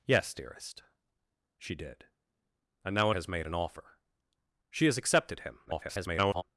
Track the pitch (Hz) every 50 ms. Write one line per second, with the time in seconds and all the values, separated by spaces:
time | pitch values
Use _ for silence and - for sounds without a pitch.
0 | _ - 131 101 - - - - 67 58 - - - - - - _ _ _ _
1 | _ _ _ _ _ _ _ _ _ _ _ _ - - 92 76 82 69 62 _
2 | - _ _ _ _ _ _ _ _ _ _ _ _ _ _ _ _ 98 101 104
3 | 107 107 107 90 80 - 90 85 78 78 85 85 85 - - - _ - _ _
4 | _ _ _ _ _ _ _ _ _ _ _ _ _ _ - - 160 156 123 123
5 | - - - - - - 85 - - - - - _ - 82 80 - - - 101
6 | 90 92 85 92 98 98 101 90 92 _ _